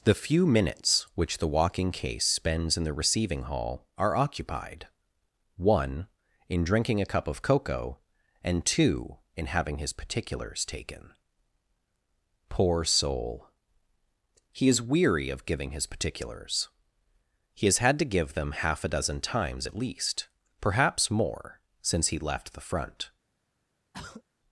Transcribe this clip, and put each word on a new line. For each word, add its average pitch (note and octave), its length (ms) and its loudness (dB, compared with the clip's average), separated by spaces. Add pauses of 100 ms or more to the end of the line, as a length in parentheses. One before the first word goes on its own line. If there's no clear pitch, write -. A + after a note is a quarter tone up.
The G#2 120 6
few F3 320 2
minutes - 640 4
which - 240 0
the E2 100 0
walking E2+ 440 2
case - 340 -4
spends E2 500 2
in E2 100 0
the D2+ 80 -2
receiving D#2 500 0
hall B1+ 420 -6 (140)
are F#2+ 160 2
occupied - 720 -2 (680)
(one) E2+ 500 2 (400)
in F2 160 2
drinking G#2 380 2
a F#2 100 -2
cup F#2 160 0
of D#2+ 140 -4
cocoa, C2 580 0 (420)
and F2 240 0
(two) E2+ 520 2 (180)
in D#2+ 120 -4
"having D2+ 320 -2
his D2 140 -6
particulars - 720 -6
taken." - 500 -14 (1300)
Poor E2+ 360 2
soul! A#1+ 680 -2 (1000)
he C3 160 2
is B2 260 2
weary F2 380 2
of C2+ 140 -8
giving C#2 260 -2
his D2+ 160 -6
"particulars." - 800 -6 (880)
He - 100 -2
has F#2+ 140 6
had C3+ 180 4
to B2+ 80 0
give F2 300 0
them D2+ 160 -2
half - 320 -2
a D#2+ 60 -2
dozen C#2+ 300 -2
times C2 460 -4
at C2 140 -8
least, - 500 -6 (320)
perhaps A#2+ 500 0
more, G#2 520 -2 (200)
since - 280 0
he D#2 100 -4
left C#2+ 320 -4
the - 160 -16
front. - 440 -6 (1400)